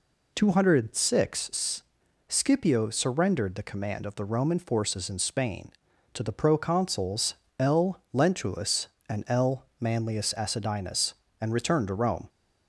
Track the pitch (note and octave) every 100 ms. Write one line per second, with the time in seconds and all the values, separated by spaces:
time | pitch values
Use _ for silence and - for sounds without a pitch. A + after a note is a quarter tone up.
0 | _ _ _ - G#3 F#3 F#3+ D3 A2 -
1 | - A#3 - - - - - - _ _
2 | _ _ _ - - C4+ F3+ A#2+ A2 -
3 | C3+ B2+ F#3+ E3 G2 G2 - G2+ G2+ G2
4 | G2+ - G2+ A2+ C#3+ E3+ - A2+ G#2 G2
5 | F#2 F#2 - - B2 F2 - _ _ _
6 | _ - A2 - D#3 D#3 - F3 F3+ -
7 | F#2 G#2+ - - _ - C#3+ D#3+ F#3 F3
8 | _ B2 E3 F#3 G#2 F2+ F#2+ - - _
9 | - G#2+ - B2 C3 C3 _ _ A2+ A2+
10 | A2+ A2 G2 - G#2+ A#2 G#2+ G#2 F2 -
11 | - - _ _ A2+ A#2 - E3+ G2 G2
12 | A#2 E2+ - _ _ _